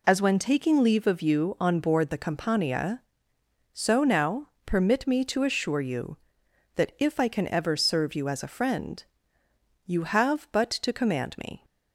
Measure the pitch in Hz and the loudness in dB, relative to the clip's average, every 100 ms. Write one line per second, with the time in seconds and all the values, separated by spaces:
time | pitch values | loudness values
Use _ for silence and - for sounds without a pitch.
0 | - 190 196 190 - 285 330 302 233 214 | 4 4 4 2 2 0 4 4 4 4
1 | 214 175 156 151 170 - 180 170 160 160 | 2 0 2 2 0 0 0 2 2 0
2 | 156 147 - 151 - 220 151 127 151 240 | 0 -4 -6 -6 -2 0 0 -2 -4 -6
3 | _ _ _ _ _ _ _ - - 233 | _ _ _ _ _ _ _ -6 0 2
4 | 285 175 151 240 302 _ - 196 185 262 | 4 4 2 -2 -10 _ -2 2 4 2
5 | - 254 262 262 269 - - 147 131 123 | 2 0 0 -2 -2 -2 -2 -4 -2 -6
6 | - - _ _ _ _ _ - - _ | -8 -14 _ _ _ _ _ -2 -2 _
7 | 294 - 240 214 180 170 165 151 - 165 | -2 0 -2 -2 -2 -2 -2 0 0 0
8 | 151 151 139 143 143 - 254 196 73 - | -2 -4 -6 -6 -10 -4 -4 -4 -6 -12
9 | - _ _ _ _ _ _ _ - 175 | -18 _ _ _ _ _ _ _ -6 -4
10 | 165 208 254 302 - 208 240 - - - | 0 0 2 0 -2 -2 -2 -4 -6 -2
11 | 233 147 123 - - - _ _ _ | 0 0 -4 -8 -12 -12 _ _ _